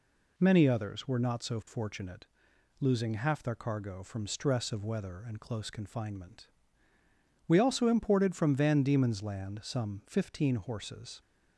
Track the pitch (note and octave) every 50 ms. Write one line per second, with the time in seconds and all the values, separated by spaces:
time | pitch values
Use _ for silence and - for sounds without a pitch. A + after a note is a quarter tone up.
0 | _ _ _ _ _ _ _ _ F3+ F#3+ F#3+ F3 D3+ C3 B2 G#2+ G#2 G2 G2 A2
1 | - - B2+ A#2+ B2 B2 A#2+ A#2 - - B2 A2 - - - B2 A2 G#2 - -
2 | G2+ F2+ F2+ - - _ _ _ _ _ _ _ _ _ _ _ C#3+ C3 B2+ A2
3 | A#2 A2+ A2 G2+ A#2 D#3 D3+ - - B2 A2+ _ - A#2+ G#2+ G#2+ G2 G2+ F#2 F#2
4 | F#2 - - A2+ G#2 G2 - - - D3 C3 A#2+ - - A#2+ G#2 G2+ A2 A2+ A2
5 | G2 F#2+ F2 F2+ A2+ A#2+ G#2+ G#2+ - - A#2+ A2 G#2 - - A#2 G#2 - - A#2+
6 | A2 G#2+ G2+ G2 F2+ F2 A2 - - _ _ _ _ _ _ _ _ _ _ _
7 | _ _ _ _ _ _ _ _ _ - E3 F3+ A#3+ C4+ B3+ - A#3+ A#3 A#3 A3
8 | - - G3+ G3 G3 G3 F3 - E3+ D3+ C#3 B2+ D3 D3+ D3+ D3 C3 C#3 C#3+ C3+
9 | C3 A#2+ A2+ G2 G#2 G#2+ G2+ G2 F#2+ F#2+ G2+ G#2+ - - - B2+ A2+ G#2 G2+ G2
10 | _ - - G3 F3+ - - - D#3 C#3 B2+ A2+ F#2+ - A2+ G2+ - - - G#2
11 | A2 - - - _ _ _ _ _ _ _